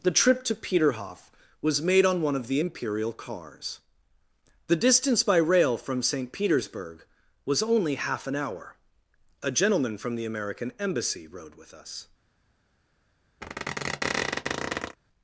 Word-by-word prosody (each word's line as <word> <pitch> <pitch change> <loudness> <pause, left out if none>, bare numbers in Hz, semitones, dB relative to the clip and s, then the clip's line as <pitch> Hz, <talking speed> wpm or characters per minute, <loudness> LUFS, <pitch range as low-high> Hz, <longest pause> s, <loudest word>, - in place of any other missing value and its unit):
The 180 - +3
trip 255 +8 +5
to 225 - +1
Peterhof 155 - -1 0.3
was 150 -1 +1
made 190 +3 +5
on 180 -3 +1
one 145 -2 +1
of 125 -4 -4
the 135 +2 0
Imperial 115 -9 -2
cars. - - -10 0.9
The 170 - +4
distance 250 - +5
by 200 -6 +4
rail 165 -7 +4
from 130 -2 -4
Saint 130 -1 -1
Petersburg 100 - -2 0.4
was 140 +8 +2
only 220 -10 +2
half 135 - -4
an 135 +1 -3
hour. 145 -2 -7 0.7
A 140 - -1
gentleman 140 - +2
from 120 +3 -5
the 115 0 -5
American 110 +2 -6
Embassy 195 - -2
rode - - -16
with - - -22
us. - - -12
150 Hz, 130 wpm, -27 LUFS, 125-190 Hz, 0.9 s, trip